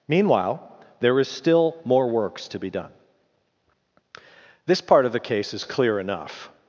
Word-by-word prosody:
Meanwhile, 190 +7 +1 0.3
there 125 +2 +3
is 135 - +2
still 165 +1 +2
more 130 -2 +3
works 115 -1 -3
to - - -9
be 95 - -7
done. 95 -3 -9 1.7
This 180 +2 +2
part 130 - +5
of 125 - -2
the 120 - -2
case 100 0 -4
is 105 - -7
clear 115 -6 0
enough. 100 -1 -8
125 Hz, 155 wpm, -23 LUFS, 105-160 Hz, 1.7 s, part